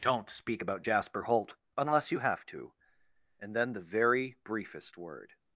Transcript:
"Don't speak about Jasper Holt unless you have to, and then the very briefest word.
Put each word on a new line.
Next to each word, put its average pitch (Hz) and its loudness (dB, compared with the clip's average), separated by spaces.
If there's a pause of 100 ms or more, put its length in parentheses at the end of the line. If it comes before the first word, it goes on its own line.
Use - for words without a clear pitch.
"Don't 120 2
speak - -4
about 95 -4
Jasper 104 2
Holt 110 2 (200)
unless 147 2
you 156 0
have 120 0
to, - -12 (680)
and 104 -10
then 120 0
the 104 -6
very 120 2
briefest 101 -6
word. 76 -12 (220)